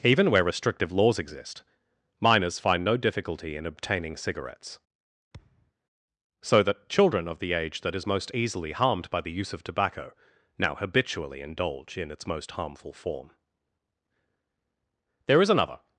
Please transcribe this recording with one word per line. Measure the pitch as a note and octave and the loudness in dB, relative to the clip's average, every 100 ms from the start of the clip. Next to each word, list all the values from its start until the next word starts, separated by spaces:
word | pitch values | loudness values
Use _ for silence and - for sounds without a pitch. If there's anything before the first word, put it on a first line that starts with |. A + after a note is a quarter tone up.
Even | A#2+ C#3 G3 | 6 6 6
where | G2+ | 6
restrictive | F2 - A#2+ - E2+ | 4 0 -4 -2 -2
laws | F#2 A2 G#2 | 4 4 2
exist, | D2+ - - - _ _ _ _ _ _ | -6 -12 -14 -18 _ _ _ _ _ _
minors | A2+ A2 F2+ - | 4 4 2 -2
find | F#2+ F2 | 0 2
no | F2+ A#2+ | 2 2
difficulty | A#2 G#2 F#2 E2 D#2+ | 0 -2 -6 -8 -8
in | D2+ E2 | -8 -8
obtaining | D2+ - F#2+ E2 D#2 | -10 -4 -4 -4 -6
cigarettes, | - D2+ B1+ - - - _ _ _ _ _ - _ _ _ _ _ _ _ _ _ _ | -8 -6 -10 -14 -18 -20 _ _ _ _ _ -20 _ _ _ _ _ _ _ _ _ _
so | - A2+ | 4 6
that | G2 - _ | 6 -2 _
children | - G3 G2 E2+ | 4 4 2 -4
of | D#2+ | -6
the | F2+ | -2
age | F2 D#2+ - | -2 -2 -6
that | F2 | -6
is | F#2 G2+ | -4 -2
most | G2 - | -2 -2
easily | B2 A#2 G2 D#2 | -4 -4 -4 -8
harmed | D#2 B2+ G2 E2 | 0 0 0 -4
by | F2 | -6
the | E2 | -4
use | E2+ G2 | -8 -8
of | F2 | -8
tobacco | - F2+ G2 - C2+ _ _ _ _ - | -8 -2 -2 -4 -16 _ _ _ _ -4
now | F2 | -2
habitually | C#2+ G2 B2+ B2 - C#2+ C#2 | -2 0 0 0 -6 -8 -10
indulge | C#2+ D#2+ F2+ C2+ C2+ - | -12 -4 -4 -4 -12 -10
in | D#2 | -10
its | D2+ | -10
most | - D#2+ - | -8 -8 -8
harmful | - D#2 C#2+ D#2 | -8 -8 -10 -16
form. | - - C#2 C2 _ _ _ _ _ _ _ _ _ _ _ _ _ _ _ _ _ _ _ - | -10 -8 -8 -12 _ _ _ _ _ _ _ _ _ _ _ _ _ _ _ _ _ _ _ 4
There | D3 | 4
is | G3+ | 6
another | F3 D2 B1+ _ | 4 2 -4 _